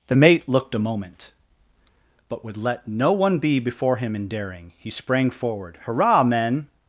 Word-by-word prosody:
The 130 - 0
mate 160 +2 +7
looked 130 0 0
a - - -1
moment; 105 -4 -6 1.0
but - - -10
would 110 -2 -12
let 120 +2 -5
no 120 - +1
one 195 -2 +2
be 150 -3 +1
before 125 +1 -2
him 115 -4 -5
in 100 -1 -7
daring. 95 -5 -9
He 110 - -12
sprang 130 +3 0
forward 100 -9 -7
"Hurrah, 130 - +3
men! 120 +4 0
120 Hz, 175 wpm, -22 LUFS, 110-130 Hz, 1.0 s, mate